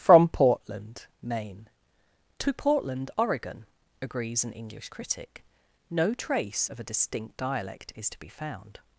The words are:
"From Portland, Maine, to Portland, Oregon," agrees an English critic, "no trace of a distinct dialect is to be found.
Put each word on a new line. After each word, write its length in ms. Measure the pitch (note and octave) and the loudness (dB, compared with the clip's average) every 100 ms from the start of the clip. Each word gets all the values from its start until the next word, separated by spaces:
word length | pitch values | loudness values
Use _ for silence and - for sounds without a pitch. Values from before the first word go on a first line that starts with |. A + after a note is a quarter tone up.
"From 280 | - E3+ E3+ | 12 10 10
Portland, 760 | - C3 A2+ - G#2 G#2+ A#2 - _ | 6 4 4 -4 -10 -10 -16 -18 _
Maine, 480 | A#2+ A#2 G#2+ G2 G#2+ _ _ _ _ _ _ _ | -6 -6 -6 -12 -18 _ _ _ _ _ _ _
to 140 | - | -4
Portland, 580 | - C#4 D4 - C3 C3+ - | 0 2 2 0 -6 -4 -2
Oregon," 480 | A#3 C#3 - G#2 G#2+ _ _ _ | 0 0 -4 -12 -16 _ _ _
agrees 440 | A2+ B2 A2+ A#2 A#2+ | -8 -4 -4 -4 -4
an 80 | |
English 340 | A#2 A2 G#2+ - | -8 -12 -12 -14
critic, 560 | - A#3 - - - _ _ _ _ _ | -14 -8 -8 -8 -18 _ _ _ _ _
"no 240 | E3 F3 | 0 0
trace 560 | B3 - C4 G#2 - - | 0 -2 -2 -2 -4 -6
of 140 | A#2 | -8
a 20 | |
distinct 540 | A2 - - A#2+ - - | -8 -4 -2 -4 -6 -6
dialect 560 | C3 C3+ F#2+ - - | -4 -2 -6 -10 -14
is 140 | - G#2 | -8 -8
to 100 | - | -8
be 80 | - | -16
found. 540 | - D3+ G2+ G#2 G#2 _ | -10 -10 -10 -14 -20 _